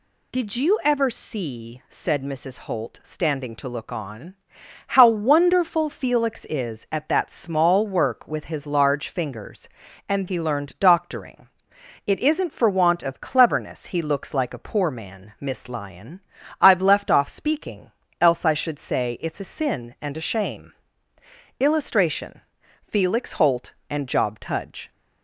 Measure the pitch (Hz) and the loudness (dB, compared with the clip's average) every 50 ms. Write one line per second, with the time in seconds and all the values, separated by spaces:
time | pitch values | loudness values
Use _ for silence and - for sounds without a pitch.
0 | _ _ _ _ _ _ - 254 233 208 - 240 269 330 415 - - 302 294 262 | _ _ _ _ _ _ -6 -6 -4 -4 -4 -2 2 2 2 2 2 0 2 2
1 | 277 254 - - - - - 214 185 147 123 117 113 117 117 123 _ _ - - | 0 0 0 -4 -8 -6 -4 -4 -4 -4 -6 -8 -10 -12 -14 -16 _ _ -10 -4
2 | - 170 151 143 131 139 139 131 - 156 - - - - 127 110 110 - - - | -2 0 0 0 -2 -4 -6 -6 -6 -8 -10 -10 -6 -6 -6 -4 -6 -8 -12 -18
3 | - - - - 185 156 143 135 131 117 113 - - 127 120 117 - - 127 113 | -18 -18 -4 -2 0 0 0 -2 -4 -8 -8 -8 -8 -6 -6 -6 -8 -6 -8 -6
4 | 101 98 107 110 135 180 190 _ _ _ _ - - - - - - - - 269 | -6 -8 -10 -12 -12 -14 -16 _ _ _ _ -20 -20 -20 -20 -20 -14 2 6 8
5 | 247 233 226 208 208 233 294 330 359 359 359 359 339 - - 320 311 302 - - | 8 8 6 2 4 4 6 6 6 6 4 2 0 0 -2 -2 -2 -2 -2 -4
6 | - 247 247 233 226 226 - - - - 156 139 120 117 113 - - _ - 151 | -2 0 0 0 0 -2 -4 -6 -8 -4 -2 -2 -2 -2 -6 -8 -8 _ -6 -6
7 | - - 151 135 - - - - - 165 165 156 160 175 185 202 220 208 190 180 | -2 0 0 0 0 0 -6 -6 -4 -4 0 2 2 4 4 2 0 0 0 0
8 | 147 127 113 _ - - 151 151 - - 160 147 139 147 147 143 143 139 143 147 | 0 0 0 _ -8 -8 -8 -8 -6 -6 -8 -6 -6 -2 2 2 4 4 2 0
9 | - - - 185 160 147 127 113 101 - - - - - _ _ - - - - | -4 -6 -4 -4 -4 -4 -6 -8 -10 -12 -12 -14 -16 -16 _ _ -20 -20 -20 -20
10 | _ - 202 196 190 175 190 170 160 160 147 143 143 143 - _ 202 185 175 165 | _ -4 -2 -2 -2 -4 -4 -2 -2 0 -2 -2 -4 -8 -6 _ 6 6 6 6
11 | - _ - 110 87 - - - 120 _ _ _ _ _ _ - - - - - | 2 _ -8 -8 -8 -10 -18 -20 -20 _ _ _ _ _ _ -20 -20 -20 -20 -10
12 | _ - 196 - - 277 320 359 381 330 - - 247 214 185 185 180 175 170 - | _ -2 -2 2 2 2 2 2 -2 -4 0 2 2 2 4 4 4 4 2 2
13 | - 139 131 _ - - - 262 254 196 160 127 107 87 - - - - - 175 | -2 -8 -8 _ -16 0 4 4 6 6 4 -2 -4 -6 -12 -12 -12 -4 -4 -4
14 | 156 147 147 135 - - - 135 127 - - 120 _ - - 208 190 160 131 120 | 0 0 -2 -2 -2 -4 -2 -2 -2 -2 -6 -14 _ -2 0 0 2 2 0 -4
15 | 104 95 95 95 104 107 - _ 143 139 127 - - - 127 110 101 98 90 87 | -10 -12 -14 -16 -18 -20 -14 _ -6 -6 -6 -6 -8 -8 -8 -8 -8 -8 -12 -14
16 | 101 120 175 190 _ _ _ - - - - _ 175 190 185 175 185 190 196 202 | -14 -14 -14 -16 _ _ _ -20 -20 -20 -2 _ 6 6 6 6 6 4 4 4
17 | - - 170 143 143 - - - _ 302 311 294 - 127 104 98 92 - _ _ | 4 2 2 4 4 0 -6 -4 _ -2 -4 -2 -6 -12 -12 -12 -16 -20 _ _
18 | _ _ _ _ 175 170 165 - - 165 156 - - 165 151 - - - 165 131 | _ _ _ _ 4 4 4 4 0 0 0 0 -2 -4 -6 -8 -4 -2 -2 0
19 | 123 123 120 - - 160 - - 196 - - - 311 294 185 127 117 120 - _ | 0 -2 -4 -4 -6 -8 -6 -6 -10 -10 -6 -4 -2 -2 -2 -4 -6 -10 -12 _
20 | - 147 139 160 - - - 220 208 147 110 78 78 80 _ _ _ _ _ _ | -8 -6 -6 -4 -4 -2 -2 -2 -2 -2 -4 -8 -14 -20 _ _ _ _ _ _
21 | _ _ _ _ _ - - - _ _ _ _ 254 294 311 311 - - - 220 | _ _ _ _ _ -20 -20 -20 _ _ _ _ 2 2 2 2 -2 0 0 2
22 | 185 156 - - - - - - _ _ _ _ _ _ _ _ _ _ - 208 | 2 2 -2 -6 -10 -12 -14 -20 _ _ _ _ _ _ _ _ _ _ 0 0
23 | 185 180 - - - - - - 170 143 127 123 - - _ _ _ _ - 147 | 0 2 0 -2 -4 -6 0 2 2 2 2 0 -6 -12 _ _ _ _ -4 -4
24 | 139 123 - 131 113 104 110 - - - 160 120 73 73 - - - - _ _ | -4 0 0 0 0 0 -2 -8 -6 -4 -4 -4 -4 -6 -14 -16 -16 -16 _ _
25 | _ _ _ _ | _ _ _ _